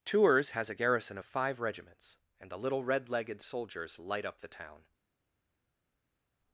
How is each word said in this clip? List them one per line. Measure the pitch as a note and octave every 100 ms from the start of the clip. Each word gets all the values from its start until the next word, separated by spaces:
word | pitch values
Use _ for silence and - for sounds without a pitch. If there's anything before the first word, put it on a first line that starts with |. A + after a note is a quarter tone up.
Tours | - G#3 G3 C3 D3
has | A#2 A2
a |
garrison | G#2+ A#2+ A#2+ - G2
of |
five | - C3 C3 B2
regiments, | A#2 F#2+ F2 E2 - - _ _
and | G2
the | F#2
little | B2+ C3+
red | B2 C3+ A#2+
legged | A#2+ A2+ G#2
soldiers | - B2 A2+ F2 E2 -
light | F2 G#2 G2
up | -
the | -
town. | - D#2 D2+ D#2 _ _ _ _ _ _ _ _ _ _ _ _ _ _ _ _